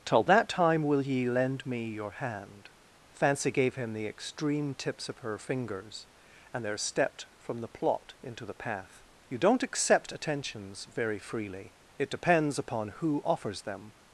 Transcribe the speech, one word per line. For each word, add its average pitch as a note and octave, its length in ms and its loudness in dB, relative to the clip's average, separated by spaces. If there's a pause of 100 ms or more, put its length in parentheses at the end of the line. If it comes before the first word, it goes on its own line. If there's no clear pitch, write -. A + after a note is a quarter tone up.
"Till A#2 200 6
that G#3+ 260 6
time E3 320 4
will D3 220 4
ye B2+ 260 0
lend C3 360 2
me A#2+ 220 -4
your G#2+ 260 -6
hand?" G2+ 580 -8 (420)
Fancy C#3+ 360 2
gave B2+ 260 2
him A#2 180 -4
the G#2+ 120 -4
extreme D3 680 -2
tips - 340 -6
of - 120 -10
her G#2+ 180 -6
fingers, G#2+ 720 -6 (440)
and A#2+ 120 -4
there G#2 140 -2
stepped - 480 0 (140)
from A#2+ 220 -6
the A2+ 80 -8
plot - 520 -2
into A#2+ 220 -12
the G2+ 100 -10
path. G2+ 480 -8 (280)
"You B2+ 80 -4
don't G#3 260 6
accept - 480 2
attentions A#2 720 -6
very A2 360 -4
freely." G2 520 -8 (260)
"It C#3 120 -2
depends D#3 480 4
upon A2 320 -4
who D3 340 -2
offers B2 380 -2
them." G#2 320 -10 (200)